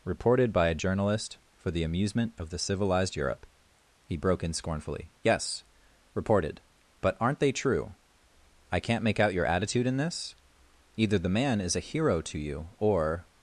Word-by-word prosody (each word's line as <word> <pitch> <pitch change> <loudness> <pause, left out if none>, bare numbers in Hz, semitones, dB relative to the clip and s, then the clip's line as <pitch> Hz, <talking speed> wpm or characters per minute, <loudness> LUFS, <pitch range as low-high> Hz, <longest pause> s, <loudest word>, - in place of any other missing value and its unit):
"Reported 120 +6 +3
by 85 - +5
a 85 - +1
journalist 100 +6 0 0.2
for - - -6
the 85 0 -1
amusement 105 +8 -1
of 85 -3 -8
the 90 - -7
civilized 95 0 +1
Europe," - - -3 0.6
he - - -4
broke 90 -2 +1
in 85 - -2
scornfully. 80 -1 -6
"Yes, - - +2 0.5
reported... - - +1 0.4
But - - +2
aren't 145 - +1
they 140 -2 +4
true? - - 0 0.8
I - - +2
can't 115 0 0
make 110 -1 +2
out 105 -3 +5
your 85 - +2
attitude 105 +8 +1
in 130 +1 +1
this? 165 +5 -3 0.6
Either 110 -2 +3
the 90 - -2
man 115 +2 +2
is 90 -1 +1
a 90 - -5
hero 150 - +2
to 75 0 -7
you, 75 +2 -7
or..." 85 -5 +1
95 Hz, 170 wpm, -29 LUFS, 85-115 Hz, 0.8 s, by